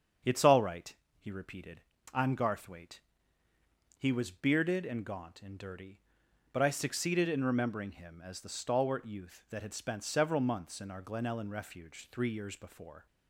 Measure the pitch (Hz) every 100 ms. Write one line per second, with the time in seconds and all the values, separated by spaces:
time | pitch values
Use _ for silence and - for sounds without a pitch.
0 | _ _ 120 123 147 135 101 87 - -
1 | _ _ 104 95 90 95 82 85 _ _
2 | - 131 131 127 117 101 - 85 85 -
3 | _ _ _ _ _ _ _ _ _ _
4 | 135 123 120 - 139 156 165 185 175 120
5 | 98 95 85 - 98 95 98 92 95 101
6 | _ _ _ _ _ 127 143 - 143 -
7 | 175 175 170 143 131 123 120 107 101 90
8 | 87 82 90 92 98 - - 123 135 135
9 | 113 101 90 - _ 107 104 - - 107
10 | - 151 156 156 127 107 82 - 98 95
11 | 92 113 120 117 104 104 104 90 82 -
12 | - - 123 110 101 - 90 - 85 76
13 | _ _